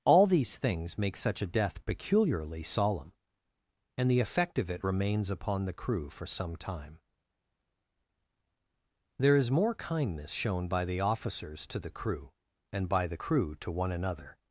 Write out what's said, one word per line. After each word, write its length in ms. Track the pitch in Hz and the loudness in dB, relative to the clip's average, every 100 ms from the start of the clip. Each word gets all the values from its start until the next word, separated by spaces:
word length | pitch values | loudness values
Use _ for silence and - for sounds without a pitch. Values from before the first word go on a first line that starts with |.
All 220 | - 170 | 8 8
these 320 | 202 180 120 - | 8 6 2 0
things 400 | 127 82 85 - | -2 0 -4 -2
make 180 | 101 | -2
such 280 | - 113 98 | 0 -2 0
a 40 | 92 | -2
death 380 | 110 101 - | 0 0 -2
peculiarly 760 | - 92 - 208 202 90 78 82 | -6 -6 2 2 4 0 -2 -6
solemn, 500 | 80 - 104 90 76 _ _ _ _ _ _ _ _ | -2 2 2 0 -6 _ _ _ _ _ _ _ _
and 140 | - 127 | -2 2
the 100 | 123 | 2
effect 380 | 120 - 175 - | 2 0 0 -2
of 140 | 90 | -4
it 120 | 87 | -2
remains 480 | 95 95 101 104 95 | 0 0 2 0 -2
upon 360 | 98 - 98 | -4 -2 -2
the 80 | 95 | -2
crew 360 | - - 101 73 | -4 -4 -2 -4
for 160 | - | -10
some 300 | 82 - 87 | -6 -4 -4
time. 460 | 82 - 85 73 78 _ _ _ _ _ _ _ _ _ _ _ _ _ _ _ _ _ _ _ _ _ - | -6 -8 -8 -10 -18 _ _ _ _ _ _ _ _ _ _ _ _ _ _ _ _ _ _ _ _ _ 2
There 180 | 135 | 6
is 160 | 143 120 | 6 4
more 240 | 139 220 | 2 2
kindness 560 | 226 - 165 123 80 76 | -2 -4 -2 -2 -4 -6
shown 380 | - 113 92 90 | -4 0 -2 0
by 160 | 90 | 0
the 160 | 90 90 | 0 0
officers 680 | 98 113 117 - 78 78 - | 0 0 -4 -6 -10 -12 -8
to 120 | 101 | -8
the 100 | 80 | -8
crew, 400 | - 113 78 69 _ _ _ _ | -6 -4 -4 -8 _ _ _ _
and 160 | 101 92 | -6 0
by 200 | 95 87 | 0 0
the 100 | |
crew 400 | 85 - 156 80 | -4 0 0 0
to 160 | 78 - | -4 -6
one 200 | 85 92 | -2 -2
another. 460 | 87 95 80 80 - _ | 0 -2 -4 -10 -20 _